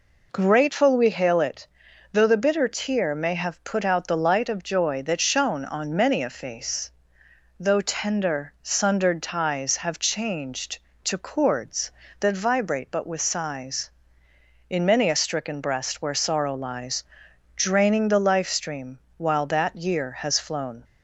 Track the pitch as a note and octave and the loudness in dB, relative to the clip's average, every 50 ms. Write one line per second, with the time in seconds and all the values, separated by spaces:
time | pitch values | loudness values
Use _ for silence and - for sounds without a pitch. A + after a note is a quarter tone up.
0 | _ _ _ _ _ _ - - F#3+ F#3+ G#3 A#3+ C#4+ D4 - - D4 C#4 C4 B3 | _ _ _ _ _ _ -4 0 4 6 6 6 6 4 2 4 4 6 6 6
1 | A#3+ A3 F3 E3+ F#3 F3 F3 E3+ D#3 C3 - - - _ _ _ _ - - - | 4 4 4 4 2 4 4 4 2 0 -4 -10 -20 _ _ _ _ -20 -20 -20
2 | - _ - G#3 A3 A3 A3+ G#3+ A3 D4 D#4 E4 C4+ A3+ - - - - C4 A#3+ | -20 _ 2 4 6 6 4 4 4 2 2 2 0 0 -2 -6 -4 -2 0 0
3 | F#3+ D3+ D3 D3+ D#3+ E3+ F3+ E3+ E3+ F3+ E3 _ _ - - A3 G3 F#3+ F#3 F3+ | 0 0 -2 -2 -2 -2 -2 -2 -4 -6 -6 _ _ -4 -4 -2 0 2 0 0
4 | F3+ - E3+ D#3+ D#3+ E3 F3+ G#3+ A#3+ - A3 G3 - - G3 F#3+ F3 D3+ C#3 C3+ | 2 0 0 2 4 4 4 2 2 -2 -6 -6 -6 -2 0 2 2 2 0 -2
5 | C3+ D3+ E3+ F3 - - - C#4+ C#4+ B3 E3+ C#3 C3+ - - D3+ D#3 D3+ D#3 F3 | -2 -2 -2 0 0 0 2 2 0 0 -2 -4 -6 -6 -6 -6 -4 -2 0 2
6 | A3+ C4+ C4+ E3+ B2+ B2 - - - C3 A2+ A2+ - - - - - - _ _ | 2 2 2 0 -2 -6 -8 -10 -12 -12 -10 -8 -8 -6 -6 -6 -8 -10 _ _
7 | _ _ _ _ _ _ _ _ _ _ _ _ F3+ G3+ G3+ G3+ G3 - - - | _ _ _ _ _ _ _ _ _ _ _ _ 0 2 2 2 2 -2 -6 -4
8 | - G#3 G#3+ G#3 F#3+ F3 D#3 C#3+ D3 D3 _ _ _ - - - G#3+ G3 G3 G3 | -2 -2 0 0 0 0 0 -2 -6 -10 _ _ _ -4 -2 0 2 2 2 4
9 | F#3 F3+ F3 E3 - - - E3+ E3 D#3 D3 C#3 C3+ C3+ - - - F3 E3 - | 4 2 2 0 -6 -6 -4 -2 -2 0 -2 -2 -2 -4 -4 -2 -2 -6 -4 -2
10 | - - - G#3 A3+ A3+ G3 D#3 C#3 C3 B2+ - - - - - _ _ _ _ | -4 -4 -2 -2 -4 -4 -4 -4 -6 -8 -8 -10 -10 -10 -12 -14 _ _ _ _
11 | _ - G3 F3+ - - - D4+ D4+ A#3 D#3 A#2+ A2 - - - - - - - | _ -4 -4 -4 -6 -6 0 2 4 4 4 2 -2 -6 -8 -8 -8 -8 -12 -20
12 | - - - - - G3+ G3+ F#3+ G3 A#3 B3+ C4 A3 E3+ D3+ C3+ C3 _ - E3 | -20 -20 -8 0 0 0 0 2 0 0 0 0 0 -2 -4 -4 -4 _ -6 -6
13 | - - E3 D3+ - - - F3+ D#3+ D#3 C#3+ C3+ B2+ C3+ C3+ - - - _ _ | -4 -6 -6 -4 -4 -4 -4 -4 -4 -6 -6 -8 -10 -8 -8 -8 -8 -10 _ _
14 | _ _ _ _ _ _ _ _ _ _ _ _ _ _ F#3 F3+ F3 F#3 G#3+ B3 | _ _ _ _ _ _ _ _ _ _ _ _ _ _ -2 2 4 4 4 4
15 | A3+ F3 D3+ - - - - D#3 - - D3 C#3+ C#3 C#3+ C3+ C3 B2+ - - - | 4 2 2 0 -2 -2 -4 -4 -4 -4 -8 -6 -4 -2 -2 -2 -4 -6 -8 -6
16 | - D3 C#3+ - - - D#3+ D3+ D3 C#3+ C3+ C3 C3+ B2+ B2 B2 B2 B2+ C3 - | -6 -4 -2 -2 -2 0 0 0 0 -2 -4 -6 -6 -6 -8 -8 -8 -6 -8 -8
17 | - _ - - - - _ _ _ _ _ - - F#3+ F#3+ G3 G3+ G#3 G#3+ A3 | -8 _ -20 -20 -20 -20 _ _ _ _ _ -4 -2 2 2 4 4 4 4 2
18 | A3 G#3+ G#3 G3+ G3 G3 F#3+ F#3+ F#3 - - - - E3 D3 C#3 C3 B2+ C3 C3+ | 2 2 2 4 4 4 2 2 0 0 -6 -6 -6 -8 -10 -10 -10 -12 -14 -18
19 | _ _ _ _ E3 D#3+ D3+ D3 D3 C#3+ D#3+ D#3 E3 F#3 - F3+ E3 F#3 F3+ D#3 | _ _ _ _ -2 0 2 2 0 0 0 0 0 0 -4 -4 -4 -2 0 0
20 | C3+ B2+ B2 - - D3 C#3+ - - - D#3+ D3 C3+ B2+ A#2 A#2 B2 _ _ _ | -2 -4 -8 -8 -6 -4 -4 -4 -4 -4 -6 -6 -6 -6 -10 -12 -18 _ _ _